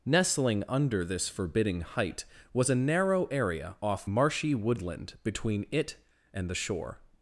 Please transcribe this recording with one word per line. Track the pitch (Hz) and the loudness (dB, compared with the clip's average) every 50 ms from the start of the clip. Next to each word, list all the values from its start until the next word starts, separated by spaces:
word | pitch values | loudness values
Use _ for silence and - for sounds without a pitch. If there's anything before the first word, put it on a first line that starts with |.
| _ | _
Nestling | 123 147 180 185 - - 151 131 123 110 101 - | 4 4 4 4 4 2 2 2 4 2 2 0
under | - 127 135 147 135 110 95 87 | 0 0 2 2 2 2 0 0
this | 85 95 87 - - | 0 -2 -2 -4 -4
forbidding | - - 95 82 73 110 107 104 90 87 | -2 -4 -4 0 0 0 2 2 0 -2
height | 82 - - 127 107 82 - - - - - - - - - | -6 -6 -4 -2 -2 -2 -4 -10 -14 -14 -20 -20 -20 -4 0
was | 123 127 131 | 0 2 4
a | 131 | 2
narrow | 123 131 143 160 180 190 190 190 185 180 | 2 2 2 2 2 2 2 2 2 0
area | - 139 139 120 92 85 78 73 87 95 - | 0 0 0 0 0 0 -2 -6 -8 -8 -4
off | - 104 98 - - | -2 -2 -2 -2 -2
marshy | 101 98 117 139 156 - - - 151 143 | 0 2 4 4 4 2 0 0 0 0
woodland | 113 101 113 123 104 87 87 80 - - - - - _ | 0 2 0 0 0 -2 -6 -6 -8 -10 -12 -14 -6 _
between | 113 104 - - 113 104 101 95 - | -4 -4 -2 -2 0 0 -2 -2 -2
it | - 147 151 - - - _ _ _ _ _ _ | -2 -2 -2 -4 -8 -16 _ _ _ _ _ _
and | - 98 90 90 | -8 -6 -4 -4
the | 90 | -4
shore. | - - - 104 82 60 60 - - - _ _ _ | -4 -2 -2 -4 -4 -4 -6 -10 -14 -18 _ _ _